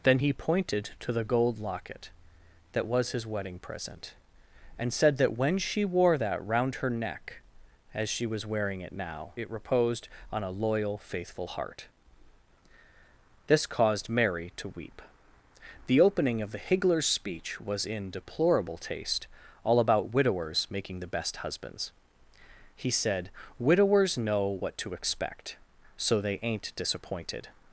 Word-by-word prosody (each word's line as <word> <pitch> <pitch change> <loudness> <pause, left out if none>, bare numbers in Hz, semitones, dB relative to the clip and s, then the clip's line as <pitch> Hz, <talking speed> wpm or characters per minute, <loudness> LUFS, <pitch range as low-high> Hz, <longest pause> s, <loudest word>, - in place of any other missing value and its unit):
Then 130 0 +7
he 140 +2 +2
pointed 160 - -1
to 120 - -3
the 115 -1 -1
gold 120 0 +2
locket 105 - -8 0.6
that - - 0
was 125 +1 +1
his 120 -3 -4
wedding 95 -4 -6
present, - - -10 0.7
and 120 +1 -2
said 150 -1 +5
that 130 -5 +3
when 140 +9 +2
she 205 +2 0
wore 180 -4 +5
that 110 -8 -2
round 120 +5 +1
her 130 - -1
neck, 115 -2 -6 0.5
as 110 0 -2
she 120 - -1
was 110 -1 -4
wearing 100 -3 -2
it 90 - -11
now, 85 -4 -8
"it 115 -3 -7
reposed 120 +1 0 0.2
on 110 - -2
a 95 - -4
loyal, 105 +1 -1
faithful 90 -3 -8
heart." - - -8 1.6
This 155 +1 +5
caused 110 -3 +2
Mary 90 -8 +1
to - - -8
weep. - - -14 0.9
The 130 - +6
opening 130 - +5
of 105 - -6
the - - -7
higgler's 185 -6 +3
speech - - -1
was 100 0 -2
in 105 -3 -5
deplorable 95 - +1
taste - - -3 0.3
all 115 +2 +5
about 110 -1 +4
widowers 90 - +2
making 95 -2 -7
the 90 - -7
best - - -3
husbands. - - -6 0.8
He - - -3
said, - - +1 0.3
"Widowers 195 +5 +6
know 105 -3 +1
what 100 -2 -4
to - - -5
expect; - - -4 0.4
so 110 - +3
they 100 -1 -2
ain't 115 -3 -3
disappointed. - - -4
110 Hz, 145 wpm, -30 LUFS, 100-130 Hz, 1.6 s, Then